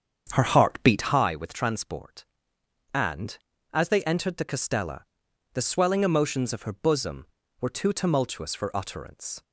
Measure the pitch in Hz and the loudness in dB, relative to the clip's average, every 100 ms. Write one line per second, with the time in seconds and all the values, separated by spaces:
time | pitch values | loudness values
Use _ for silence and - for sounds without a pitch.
0 | _ _ - - 127 147 110 - 135 107 | _ _ -2 2 6 6 6 4 2 2
1 | - 143 101 78 80 - 120 107 - 73 | 2 2 2 -2 -10 -4 -4 -4 -6 -10
2 | - - - _ _ _ _ _ _ 139 | -10 -20 -20 _ _ _ _ _ _ -4
3 | 98 73 104 - _ _ _ 151 170 208 | -2 -4 -8 -10 _ _ _ -2 2 2
4 | 160 170 190 175 160 135 - 120 87 67 | 2 -2 -2 -4 -6 -4 -2 -2 -2 -8
5 | _ _ _ _ _ 127 - - 180 196 | _ _ _ _ _ -6 -2 0 2 2
6 | 196 156 147 135 123 117 - 98 160 147 | 4 4 2 0 -2 -4 -8 -2 0 0
7 | 87 69 - _ _ _ 127 - 196 196 | -2 -8 -16 _ _ _ -6 0 -2 0
8 | 180 143 123 - 80 - 101 98 - - | 2 2 0 -4 -8 -6 -4 -4 -6 -12
9 | 64 - - - _ | -14 -14 -14 -14 _